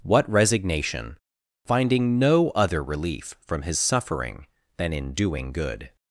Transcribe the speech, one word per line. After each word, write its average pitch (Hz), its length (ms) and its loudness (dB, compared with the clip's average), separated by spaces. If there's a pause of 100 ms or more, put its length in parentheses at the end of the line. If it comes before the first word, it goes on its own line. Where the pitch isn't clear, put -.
What 113 260 4
resignation! 95 880 0 (480)
Finding 123 520 2
no 151 320 4
other 87 340 2
relief 73 560 -6
from 80 220 -6
his 78 160 -4
suffering 64 680 -2 (300)
than 85 160 -2
in 67 200 -6
doing 71 380 -2
good!" 64 400 -6 (180)